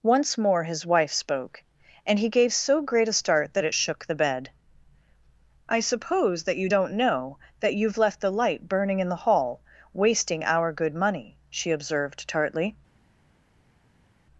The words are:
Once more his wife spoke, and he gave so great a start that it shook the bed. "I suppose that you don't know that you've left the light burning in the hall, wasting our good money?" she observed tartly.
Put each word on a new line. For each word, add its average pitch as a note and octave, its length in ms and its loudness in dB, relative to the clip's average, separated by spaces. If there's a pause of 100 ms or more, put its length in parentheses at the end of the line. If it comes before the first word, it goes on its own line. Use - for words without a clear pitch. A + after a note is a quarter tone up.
Once B3+ 320 4
more G3 280 2
his E3 200 -6
wife E3+ 280 2
spoke, - 500 -4 (460)
and G#3 100 2
he G#3+ 100 0
gave A#3+ 240 4
so C#4 300 2
great A#3+ 260 2
a A3 60 -2
start D3+ 400 0
that G3 120 0
it D#3 100 -2
shook - 320 -4
the D#3+ 100 -4
bed. C3+ 340 -2 (1160)
"I A3+ 140 0
suppose A3+ 640 -2
that F#3 100 0
you F#3 140 -2
don't F#3 260 2
know D3+ 460 0 (220)
that G#3+ 120 0
you've G#3 240 0
left A3 240 2
the G3 80 0
light F#3+ 400 -2
burning G3 300 0
in F3+ 100 -2
the F3 160 -6
hall, C#3 380 2 (300)
wasting F#3 500 0
our E3 280 0
good D#3 220 -2
money?" E3 460 -4 (100)
she - 220 -4
observed D3 560 -4
tartly. D#3+ 500 -2 (1600)